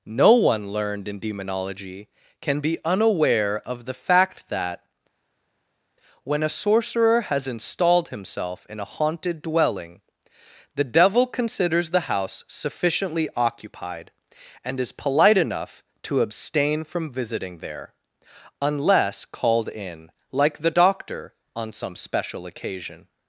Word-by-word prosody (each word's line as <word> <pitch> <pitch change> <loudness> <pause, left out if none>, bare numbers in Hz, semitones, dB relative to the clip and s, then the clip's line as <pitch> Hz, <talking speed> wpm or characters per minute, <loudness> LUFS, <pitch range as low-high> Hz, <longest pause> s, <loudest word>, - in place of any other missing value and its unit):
No 125 - +6
one 110 - +2
learned 105 -1 -4
in 100 -1 -7
demonology 95 -1 -7 0.3
can 145 -2 -1
be 155 +3 -2
unaware 160 - +2
of 120 -1 -8
the 130 - -5
fact 185 +7 +2
that, 90 0 -4 1.4
when 150 +3 -1
a 155 - +1
sorcerer 230 +6 +3
has 140 -8 -2
installed 170 - +2
himself 90 -2 -5
in 110 - -12
a 100 - -5
haunted 155 - -3
dwelling, 105 - -1 0.7
the 145 - +1
devil 190 - +5
considers 175 -9 0
the 180 0 +1
house 95 -1 -2
sufficiently 165 -2 0
occupied, 105 -8 -4 0.5
and 130 +2 -5
is 130 -2 0
polite 160 +9 +5
enough 175 - -3 0.2
to - - -1
abstain 150 +7 +1
from 160 -2 -6
visiting 110 -8 -5
there, - - -10 0.7
unless 145 - +2
called 115 -1 0
in, 85 -6 -10 0.2
like 145 +3 +1
the 165 +2 +1
doctor, 180 +4 +1 0.2
on 110 -1 -5
some - - -5
special - - -3
occasion. 95 -2 -9
140 Hz, 125 wpm, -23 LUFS, 105-170 Hz, 1.4 s, No